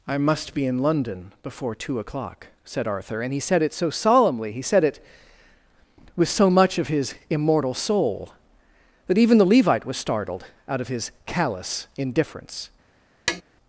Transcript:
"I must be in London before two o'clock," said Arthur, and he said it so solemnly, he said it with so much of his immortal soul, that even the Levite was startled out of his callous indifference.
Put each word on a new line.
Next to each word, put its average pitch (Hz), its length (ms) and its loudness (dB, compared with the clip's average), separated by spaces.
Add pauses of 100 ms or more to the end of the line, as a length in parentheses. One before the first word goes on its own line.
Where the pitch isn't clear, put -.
"I 139 100 -2
must 147 360 0
be 143 120 -2
in 127 160 -2
London 120 500 -2 (120)
before 120 320 -8
two 127 240 -6
o'clock," 107 480 -10 (180)
said 120 220 -4
Arthur, 107 340 -4
and 123 100 -4
he 139 80 -4
said 175 220 0
it 151 120 0
so 170 160 -2
solemnly, 165 600 2
he 120 100 -10
said 190 220 2
it 147 200 -2 (1120)
with 170 140 2
so 196 200 4
much 185 280 4
of 170 100 -2
his 147 280 -2 (140)
immortal 151 440 2
soul, 120 600 -2 (760)
that 185 100 2
even 233 200 6
the 202 80 8
Levite 180 400 4
was 127 120 -8
startled 95 480 -6 (220)
out 135 140 -4
of 123 60 -6
his 123 240 -6 (140)
callous 117 680 -6
indifference. - 760 -4 (960)